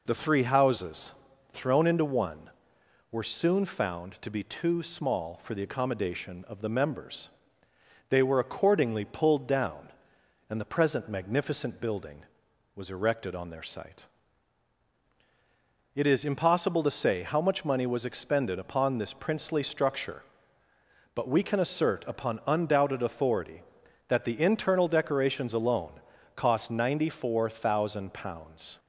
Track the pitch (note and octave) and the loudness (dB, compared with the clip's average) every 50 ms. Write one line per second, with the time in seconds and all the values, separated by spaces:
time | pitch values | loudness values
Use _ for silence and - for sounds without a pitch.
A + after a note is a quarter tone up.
0 | _ - D3+ - - D#3 D#3 C#3 B2 B2 C3 C3+ C#3 C3+ B2 G2 F#2 E2+ D#2 - | _ -2 -4 -2 2 2 2 2 4 4 6 6 6 6 4 0 -4 -10 -10 -12
1 | - - - - - _ - _ _ _ - - - C3 C3 D3 E3 E3+ E3+ E3 | -14 -14 -18 -20 -20 _ -20 _ _ _ -18 -8 0 2 4 4 4 4 4 2
2 | D#3 C#3+ C3+ A#2+ G2 E2 D#2 D#2 D#2 - - _ _ _ _ _ _ _ _ _ | 0 2 2 0 0 0 -4 -12 -18 -20 -20 _ _ _ _ _ _ _ _ _
3 | _ _ - A2+ A2 - - - - E3+ F#3 G3+ G3+ F3 - - A2 F#2 F2 F2 | _ _ -6 -6 -4 -4 -4 0 2 2 2 2 0 -2 0 -2 -2 0 -2 -6
4 | F2 F#2+ - - - G2+ G#2 G#2+ G2 _ - - - E3+ F3 E3+ D#3 - - - | -10 -12 -14 -10 -10 -6 -6 -6 -6 _ -10 -4 -2 0 0 0 -4 -8 -10 -4
5 | - C3 A#2 F#2 E2 E2 F2 - - - A2+ G2 G2 G2 - C3+ B2+ C3 B2+ G#2 | -2 0 0 0 -2 -6 -10 -14 -8 -8 -6 -6 -6 -6 -2 -4 -2 -2 0 -2
6 | G2+ F2+ F2 - - - F2+ F2 F2+ - A2 F#2+ G#2+ G#2+ A2+ B2+ C#3 D#3 B2+ E2+ | -2 -2 -2 -6 -10 -12 -12 -14 -14 -14 -12 -6 -4 -2 0 0 0 0 -2 -8
7 | C#3 - - - - - _ _ _ _ _ _ _ _ _ _ _ _ - - | -10 -12 -12 -14 -14 -14 _ _ _ _ _ _ _ _ _ _ _ _ -20 -20
8 | _ _ C3+ C3+ C3 C3 C#3 B2+ A#2+ - - - - G3 G#3 F3 C3+ A#2 A2 G#2+ | _ _ 4 4 4 4 4 2 0 0 -2 2 4 4 6 4 2 0 0 -4
9 | G#2 - - - D#3 D#3+ D3+ C#3 C3 B2 C3+ C3+ B2 F2 D2+ D2 - - - _ | -4 -6 -2 2 4 4 4 2 2 0 0 0 0 -2 -4 -8 -18 -20 -20 _
10 | _ _ _ _ _ _ _ _ _ _ G#2+ A2 G#2 - - - E3 D3+ - B2 | _ _ _ _ _ _ _ _ _ _ -6 -6 -6 -4 2 2 2 2 2 -4
11 | G2 A2 G#2 F#2+ F2+ F#2+ A2+ C#3+ C#3 - C#3+ - - A#2+ G2+ - A#2 A2+ G#2 G2 | -4 -4 -6 -6 -4 -2 -2 -2 0 -2 -6 -4 -4 -8 -6 -4 -4 -2 -2 -4
12 | D2+ D2 D2 D2 D2 _ _ _ _ _ _ _ _ _ _ G2 F#2+ F#2 F#2+ F2+ | -6 -12 -16 -18 -20 _ _ _ _ _ _ _ _ _ _ -14 -10 -10 -6 0
13 | G2+ A2+ A2+ - - F#2+ F2 F2 F2 E2+ E2 D#2+ - - - E2+ E2 - F#2 - | 2 2 2 0 -4 -6 -6 -6 -8 -8 -10 -12 -12 -12 -12 -12 -14 -14 -18 -20
14 | - _ _ _ _ _ _ _ _ _ _ _ _ _ _ _ _ _ _ _ | -20 _ _ _ _ _ _ _ _ _ _ _ _ _ _ _ _ _ _ _
15 | _ _ _ _ _ _ _ _ _ _ _ _ _ _ _ _ _ _ _ C#3 | _ _ _ _ _ _ _ _ _ _ _ _ _ _ _ _ _ _ _ 2
16 | C#3+ C#3+ C#3 A#2 C3+ D3 C#3 - D#3+ E3 E3+ F3+ - G3+ E3+ E3+ D3+ C#3+ - - | 4 4 4 4 2 -2 -2 4 4 4 4 4 2 0 0 2 2 2 0 2
17 | - B2 G2 F2+ F#2+ - D3+ D3+ E3+ F#3+ F#3 - - D3+ C3+ B2+ B2+ B2 B2 A#2+ | 2 2 2 2 -2 0 0 2 2 2 0 0 -2 -2 0 0 0 0 -2 -2
18 | A#2 B2 - - - - D3 C#3+ C3+ G2 F#2 F2+ F#2 - - C3+ C3+ C3+ C3 A#2 | -4 -6 -8 -10 -4 -2 0 0 0 -2 -4 -6 -6 -4 0 0 2 2 0 -2
19 | G#2 - - - - - D#3 D3+ - - E3 D3+ C3+ - - - C#3+ C3+ - - | -4 -6 -8 -8 -4 -4 -4 -4 -4 -2 -2 -2 -2 -2 0 2 0 2 2 -2
20 | - - D#2 C#2 - - _ _ _ _ _ _ _ _ _ _ _ _ _ _ | -10 -10 -10 -12 -16 -20 _ _ _ _ _ _ _ _ _ _ _ _ _ _
21 | _ _ _ - A2 B2 C3 F3 G3 - G#3+ G3 F3+ - - - D#3+ B2 G2 F#2 | _ _ _ -6 -2 2 2 2 2 2 0 0 0 0 0 2 2 2 2 0
22 | - - A#2 - - B2 A2 G#2+ - C3+ D3+ E3+ E3+ D3 D3+ C#3 C#3+ C#3 C3+ B2 | -4 -10 -10 -4 -4 -4 -4 -2 0 0 2 2 4 4 4 4 4 2 2 -2
23 | A#2+ A#2 - - C#3 B2+ A2+ F#2+ E2 D#2 D#2+ D#2 - - _ _ _ - _ _ | -2 -4 0 0 0 2 2 0 -2 -6 -14 -18 -20 -20 _ _ _ -20 _ _
24 | _ _ B2 A#2+ - B2 A#2 G#2+ D#3 F#3+ A3 G#3+ - F#3+ F#3+ F#3 F3+ D#3+ E3 D#3 | _ _ 0 2 2 0 0 2 2 2 2 2 2 2 4 4 4 4 2 2
25 | D#3 - D3 C#3 C3+ C#3 - - C3+ A#2 G#2+ A2+ A2+ A#2+ A#2+ G2 E2+ D2 D2 - | 2 2 0 2 2 0 0 -2 -4 -2 -2 0 2 2 0 0 -2 -6 -14 -20
26 | - - - - - _ _ - - B2 A#2 A2+ - - A#2 A2+ A#2 B2+ C#3+ D3+ | -20 -20 -20 -20 -20 _ _ 0 2 2 2 2 0 -4 -2 0 0 0 2 0
27 | D#3 D#3+ - - - B2 A2+ A2+ A2+ A2 - - - A2+ G#2 G#2+ G#2+ G#2 G#2 G#2 | 0 -2 -2 -4 -4 0 0 2 0 0 -4 -2 0 0 2 2 0 0 -2 -6
28 | G2 F#2+ - - - G2 E2+ E2 D#2+ D#2 D#2+ D#2 - - - - _ | -8 -8 -12 -10 -10 -10 -10 -10 -14 -18 -16 -12 -12 -12 -12 -12 _